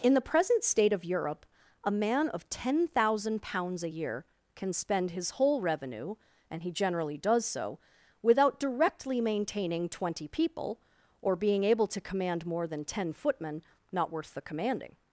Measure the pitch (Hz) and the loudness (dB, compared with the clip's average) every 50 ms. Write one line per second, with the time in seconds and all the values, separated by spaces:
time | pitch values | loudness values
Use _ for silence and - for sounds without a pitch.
0 | - 247 269 262 240 - - 320 381 - 480 415 - - - 226 208 208 208 185 | 6 6 4 4 4 4 2 2 4 4 2 2 2 2 4 4 4 4 4 0
1 | 170 165 180 175 147 147 151 _ - _ _ _ _ _ _ _ - 202 202 208 | -2 -2 -2 0 0 -2 -4 _ -12 _ _ _ _ _ _ _ -2 0 0 2
2 | 208 214 240 277 320 302 - 170 - _ - - - 247 277 320 339 320 - 254 | 2 2 2 2 0 0 -4 -6 -8 _ -10 -4 -2 0 2 2 0 2 2 2
3 | 220 214 220 214 202 220 220 214 - - - 185 180 180 180 175 170 165 156 160 | 2 2 2 0 -2 -2 -4 -4 -4 -4 -4 -4 -2 -2 -4 -4 -6 -6 -4 -4
4 | 160 127 110 127 - _ _ _ _ _ _ - 196 190 180 - - - 208 190 | -4 -4 -4 -6 -8 _ _ _ _ _ _ -6 -6 -4 -4 -6 -2 -2 0 0
5 | 180 180 170 185 175 - - - 262 285 294 262 190 170 156 151 135 131 120 107 | 0 -2 -4 -6 -6 -8 0 2 4 4 4 2 2 0 0 0 -4 -8 -8 -8
6 | 123 170 214 _ _ _ _ _ _ _ 156 170 165 180 165 - 202 185 175 170 | -8 -8 -10 _ _ _ _ _ _ _ -10 -8 -8 -6 -2 0 0 0 0 0
7 | 160 147 151 147 - 202 233 240 226 - - 131 101 104 117 - _ _ _ _ | -2 -4 -6 -4 0 2 2 2 2 -2 -4 -4 -4 -4 -6 -10 _ _ _ _
8 | _ _ _ _ - 226 233 269 277 277 - - 277 277 247 247 311 - - - | _ _ _ _ 4 4 6 6 6 4 2 0 -4 -4 2 2 2 2 2 -4
9 | - 262 262 240 233 220 214 208 208 - - 208 196 170 170 165 175 170 - - | -6 -2 0 0 2 2 0 0 -2 -2 -2 -4 -2 -2 -2 -2 -2 -4 -4 -4
10 | 190 175 165 - 156 147 - - 330 320 _ - - - 226 _ _ _ _ _ | -4 -4 -2 -4 -8 -6 -2 -2 -2 -2 _ -6 -6 -6 -8 _ _ _ _ _
11 | _ _ _ _ - 196 185 170 208 208 202 196 196 202 233 220 220 - - 196 | _ _ _ _ -2 0 0 2 2 2 2 4 4 4 4 4 2 0 0 -8
12 | _ - 185 190 185 180 175 170 165 170 165 170 170 160 156 147 151 - - 214 | _ -4 -4 -2 0 0 -2 -2 -2 -2 -2 -2 -2 -4 -4 -6 -6 -6 -4 -4
13 | 190 165 151 - - 214 - _ 165 156 151 160 _ _ _ _ _ _ - 180 | -4 -4 -4 -2 -2 -2 -2 _ -6 -8 -8 -10 _ _ _ _ _ _ -2 -2
14 | 165 - 165 156 151 - - - _ - 151 151 185 247 175 - - - - _ | -2 -2 -4 -8 -8 -8 -12 -12 _ -6 -6 -4 -2 -2 -2 -4 -6 -12 -18 _
15 | _ _ | _ _